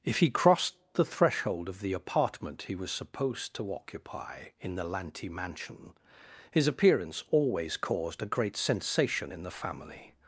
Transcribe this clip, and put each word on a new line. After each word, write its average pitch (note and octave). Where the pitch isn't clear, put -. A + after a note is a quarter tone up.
If -
he D#3
crossed -
the E3
threshold F#2+
of F#2+
the G2
apartment -
he -
was F2+
supposed -
to G2+
occupy -
in F#2
the F2+
Lanty F2+
mansion, F2
his D3
appearance B2+
always G#2
caused E2+
a G#2
great G#2+
sensation -
in E2
the F2
family. -